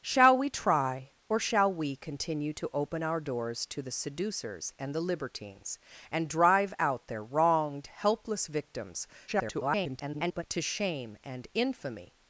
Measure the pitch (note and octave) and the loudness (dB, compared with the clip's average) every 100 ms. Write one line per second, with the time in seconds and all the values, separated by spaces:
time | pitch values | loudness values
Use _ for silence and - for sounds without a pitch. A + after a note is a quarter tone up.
0 | - C4+ C4 B3+ C#4 - G#3 D#3 C3+ C3 | 0 8 8 8 2 0 2 4 2 -2
1 | C3 _ _ A3 - G#3+ G3 F3 D3 C3+ | -10 _ _ -2 2 4 4 2 -4 -4
2 | - C#3+ - D#3 D3 D3+ - C#3+ D3 E3 | -8 -6 -4 -2 -2 -4 -4 -2 -2 -2
3 | D#3+ E3 C#3+ A#2+ A#2 A#2 - - C3 - | -2 -2 -2 -2 -2 -4 -6 -6 -6 -6
4 | D3 C#3+ G#3 F#3+ A#2 F#2 - - C3+ D3+ | -6 -4 -4 -4 -8 -8 -10 -8 -6 -4
5 | F3+ E3+ C3+ - G#2 F#2+ - - - - | -2 -4 -6 -8 -14 -12 -12 -12 -14 -20
6 | - D#3+ D#3+ D#3 E3+ G3 G3+ - D#3 B2+ | -6 -4 -2 6 6 6 2 0 0 0
7 | - A2 A2 C#3+ E3 D#3+ D3+ C#3+ - - | -4 -8 -2 4 4 4 2 -6 -10 -2
8 | G#3 A3+ - G#3 - D3 - - G2 E2+ | 0 0 -2 -4 -2 -4 -4 -10 -8 -8
9 | - - - G#3 G#3+ D#3 - A3 E3 C3 | -10 -14 -4 -2 -2 -2 0 0 0 -6
10 | C#3+ D3 F3 F3 E3+ F3 - - G3+ D3 | -6 -2 -2 -4 -4 -4 -4 -2 -4 -4
11 | A#2 G#2 C#3 B2+ A#2+ A3 B3+ B3+ C#3 G#2+ | -8 -12 -12 -12 -6 -2 -2 -2 -8 -10
12 | F2+ _ | -14 _